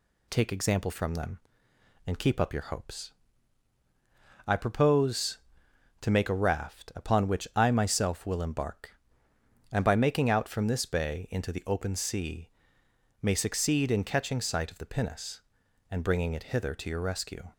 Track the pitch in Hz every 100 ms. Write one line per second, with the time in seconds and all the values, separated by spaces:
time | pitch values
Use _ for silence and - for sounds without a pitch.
0 | _ _ _ - 113 95 - 98 92 -
1 | 82 85 82 90 _ _ _ _ _ _
2 | - 87 135 - - 73 - - - -
3 | - _ _ _ _ _ _ _ _ _
4 | _ _ _ - - 101 120 - 147 143
5 | 135 117 - - _ - _ _ _ _
6 | - 104 101 95 98 78 73 - - -
7 | - 110 98 98 - - 117 120 104 -
8 | 95 87 101 87 82 78 69 - - _
9 | _ _ _ _ _ _ _ 104 98 104
10 | 135 147 127 110 - - 104 131 - 85
11 | 76 78 - 92 92 82 - 98 101 92
12 | - 107 80 80 80 _ _ _ _ _
13 | _ _ 104 95 110 - - 147 135 107
14 | 92 139 - 131 - 82 82 - - -
15 | 110 - - - _ _ _ _ _ 92
16 | 82 87 85 80 - 127 69 - 78 82
17 | 92 92 - - 90